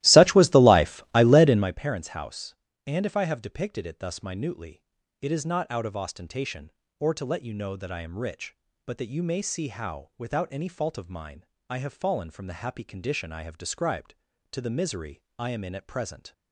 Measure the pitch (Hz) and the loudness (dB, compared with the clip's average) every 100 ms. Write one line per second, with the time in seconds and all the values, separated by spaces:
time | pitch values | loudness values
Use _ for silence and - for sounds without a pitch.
0 | - 156 180 196 175 139 120 87 73 - | 10 10 10 8 8 10 10 10 6 -4
1 | - 117 117 147 156 107 95 87 147 101 | 0 4 8 8 8 6 0 -4 -8 -8
2 | - 85 67 - - _ _ _ - 156 | -10 -12 -12 -14 -18 _ _ _ -8 -4
3 | 208 208 175 139 104 - 202 - 85 - | -2 -2 -2 -4 -6 -8 -6 -6 -10 -10
4 | 92 - 98 92 151 - 82 76 _ _ | -10 -8 -10 -6 -6 -8 -14 -18 _ _
5 | _ _ 143 160 151 175 185 120 113 101 | _ _ -4 -4 -2 -4 -4 -4 -4 -6
6 | 95 - 87 127 135 76 76 _ _ _ | -8 -10 -12 -8 -8 -10 -16 _ _ _
7 | 151 156 131 165 120 104 98 98 92 87 | -4 -4 -6 -6 -8 -8 -8 -8 -10 -10
8 | 82 90 117 - - _ _ _ - 120 | -10 -8 -8 -8 -16 _ _ _ -14 -10
9 | 117 143 175 175 202 - 147 104 104 76 | -8 -6 -4 -4 -6 -6 -8 -8 -8 -8
10 | - _ 117 147 180 139 175 - 160 - | -14 _ -6 -4 -4 -8 -10 -6 -6 -6
11 | 87 87 78 73 _ _ _ 127 143 _ | -12 -12 -12 -16 _ _ _ -8 -8 _
12 | 190 151 82 - 95 87 120 - 107 98 | -4 -4 -8 -12 -12 -10 -10 -10 -14 -10
13 | 104 147 82 80 80 80 87 - 170 87 | -6 -6 -8 -12 -12 -12 -12 -6 -4 -4
14 | - _ _ _ _ - 120 123 180 90 | -10 _ _ _ _ -8 -6 -4 -4 -6
15 | 78 71 _ - 120 117 92 95 - 131 | -12 -16 _ -10 -8 -6 -8 -10 -10 -10
16 | 113 - - _ _ | -8 -12 -20 _ _